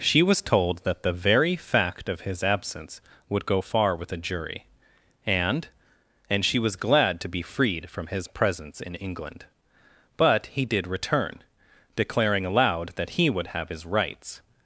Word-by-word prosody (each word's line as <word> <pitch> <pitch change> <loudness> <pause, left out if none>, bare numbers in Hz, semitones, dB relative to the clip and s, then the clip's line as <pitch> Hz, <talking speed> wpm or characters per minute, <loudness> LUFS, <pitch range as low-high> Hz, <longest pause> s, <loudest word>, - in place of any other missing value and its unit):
She 125 +7 +6
was 200 +2 +4
told 90 -1 +2
that 90 0 -3
the 90 - +1
very 105 - +4
fact 170 - 0
of - - -4
his 95 -2 -6
absence 100 -1 -2 0.3
would 100 0 -2
go 95 -2 +1
far 105 -2 +1
with 85 +1 -11
a 95 - -4
jury, 85 -1 -6 0.6
and 100 - +1 0.6
and 100 0 +1
she 95 - +4
was 110 -4 0
glad 100 - +3
to 90 - -6
be 85 0 -4
freed 95 - -1
from 80 - -9
his 95 -1 -5
presence 95 -6 -2
in 90 -1 -9
England. 90 -1 -10 0.7
But - - +5
he 135 -1 -2
did 105 -6 -1
return, 95 +1 -2 0.5
declaring 105 -5 +1
aloud 90 -6 +2
that 85 - -5
he 170 -3 +4
would 90 -10 -4
have - - -5
his 80 0 -9
rights. 100 +2 -3
95 Hz, 170 wpm, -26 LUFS, 90-110 Hz, 0.7 s, She